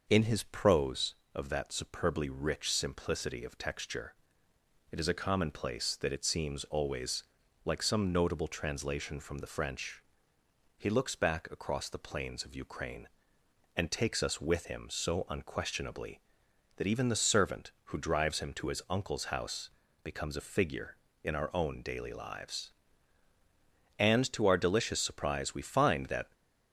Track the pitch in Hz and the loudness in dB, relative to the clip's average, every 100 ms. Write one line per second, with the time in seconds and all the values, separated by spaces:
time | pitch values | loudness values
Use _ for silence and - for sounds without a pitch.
0 | _ 107 110 107 - - 104 80 69 62 | _ 6 6 0 -2 6 8 8 4 -2
1 | - - _ - 69 71 - - - - | -4 -4 _ -8 -2 -4 -4 -8 -8 0
2 | 87 73 71 67 73 71 - - 69 - | 0 2 -2 0 -2 0 0 0 -2 -4
3 | - 80 73 60 60 - - - - - | -2 -2 -2 -6 -10 -6 -6 -6 -6 -6
4 | - _ _ _ _ _ _ _ _ 80 | -8 _ _ _ _ _ _ _ _ -2
5 | 80 87 - 95 80 - 67 58 - - | 0 0 2 2 0 -2 -6 -2 -4 -2
6 | 69 69 - 85 73 69 - 76 71 65 | -2 0 0 0 -2 -4 -2 0 0 -2
7 | 64 - - _ _ _ - 80 - 110 | -4 -6 -8 _ _ _ -4 0 2 2
8 | 98 87 87 80 80 - 78 71 69 71 | 4 4 4 2 -4 -2 -4 -2 -2 -4
9 | - 71 - 71 65 - 71 67 - - | -4 -8 -8 -8 -6 -2 -2 -2 -10 -12
10 | _ _ _ _ _ _ _ _ 104 110 | _ _ _ _ _ _ _ _ 2 2
11 | - - 87 78 - - - 71 - - | 2 2 2 2 -6 -10 -4 -4 -4 -10
12 | - 73 65 64 - 64 64 - 64 58 | -6 -6 -6 -6 -8 -10 -10 -8 -8 -8
13 | - _ _ _ _ _ _ - 87 - | -16 _ _ _ _ _ _ -2 -2 0
14 | 113 - 73 - 73 85 - 60 58 - | 0 2 -2 0 0 0 0 -10 -8 -4
15 | - 85 - 73 - - - - 65 - | 0 -2 -2 -6 -4 -6 -4 -4 -6 -6
16 | 57 55 _ _ _ _ _ - 92 113 | -10 -12 _ _ _ _ _ -2 0 2
17 | 127 107 - 110 80 57 - _ - 78 | 2 2 4 6 4 0 -10 _ -8 -4
18 | 78 78 78 - 73 - 73 71 - 92 | 2 2 2 0 -4 -4 -4 -4 -2 -4
19 | - 69 - 67 57 - - _ _ _ | -2 -4 -2 -4 -4 -8 -12 _ _ _
20 | 80 - 76 71 - - 85 64 - - | -12 -6 -6 -6 -2 0 0 -2 -10 -16
21 | _ _ 85 76 76 90 78 64 62 62 | _ _ -4 -2 -2 0 0 -2 -6 -6
22 | 60 58 53 50 50 - - _ _ _ | -6 -8 -8 -10 -8 -10 -10 _ _ _
23 | _ _ _ _ _ _ _ _ _ - | _ _ _ _ _ _ _ _ _ 2
24 | 104 117 131 - 104 92 87 104 - 80 | 6 6 4 4 6 6 6 4 2 -2
25 | - - 73 71 67 71 - 135 139 76 | -4 -2 -2 -2 -4 -8 -2 2 4 2
26 | 65 62 - _ _ _ _ | -2 -4 -6 _ _ _ _